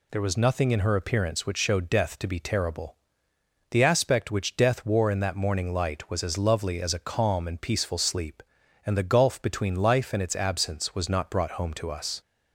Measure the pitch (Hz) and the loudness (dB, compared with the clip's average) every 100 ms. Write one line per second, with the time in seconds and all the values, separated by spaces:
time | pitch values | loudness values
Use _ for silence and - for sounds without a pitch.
0 | _ 107 101 110 120 - 131 113 107 101 | _ -4 -2 2 2 4 2 2 2 0
1 | - 117 87 82 - 95 - 98 87 107 | 0 0 0 -2 -6 -2 0 0 2 0
2 | 85 - 101 90 - 104 87 80 80 _ | 0 -4 -6 -4 -2 -2 -2 -4 -12 _
3 | _ _ _ _ _ _ _ 117 135 165 | _ _ _ _ _ _ _ 4 4 4
4 | - 123 - 104 - - 123 120 104 110 | 2 0 2 -4 -2 2 2 2 0 2
5 | 110 98 98 92 98 98 90 90 85 76 | 4 2 -2 0 0 0 0 0 -2 -4
6 | - 87 90 85 104 110 95 87 87 87 | -8 -6 -4 0 2 2 0 -4 -4 -4
7 | - - 110 92 85 85 - 110 - 85 | -4 0 0 0 -2 -6 -4 -2 -2 -2
8 | - 95 80 - - _ _ _ - 101 | -2 -2 -6 -10 -20 _ _ _ -2 -2
9 | 92 120 131 - 107 - 98 90 104 131 | 4 4 4 2 -6 -2 -2 2 2 2
10 | 127 107 90 95 95 90 - 76 - 98 | 0 -4 -2 -2 -2 -2 -4 -4 -6 -4
11 | 87 95 - 98 82 - 87 80 82 73 | -2 -2 0 -2 -2 -4 -6 -4 -8 -6
12 | - - _ _ _ | -8 -10 _ _ _